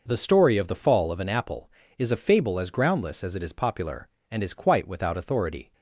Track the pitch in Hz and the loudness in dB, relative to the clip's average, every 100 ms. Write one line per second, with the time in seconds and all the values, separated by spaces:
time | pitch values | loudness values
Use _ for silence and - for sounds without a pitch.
0 | 120 120 - 196 160 101 90 95 151 113 | -2 -4 4 6 6 4 0 -2 2 2
1 | 82 87 95 117 - - - _ _ - | 2 -4 -4 -4 -6 -12 -12 _ _ -6
2 | 120 113 - 208 117 90 92 - 143 185 | -2 -2 2 2 2 -2 -4 0 0 0
3 | 85 - 92 90 85 - 123 - 82 62 | -4 -6 -6 -6 -8 -4 -4 -2 -8 -8
4 | - _ _ 110 95 - 190 160 - 90 | -14 _ _ -6 -4 0 2 2 0 -4
5 | 87 87 - 131 85 71 - _ | -4 -4 -4 -2 -2 -6 -14 _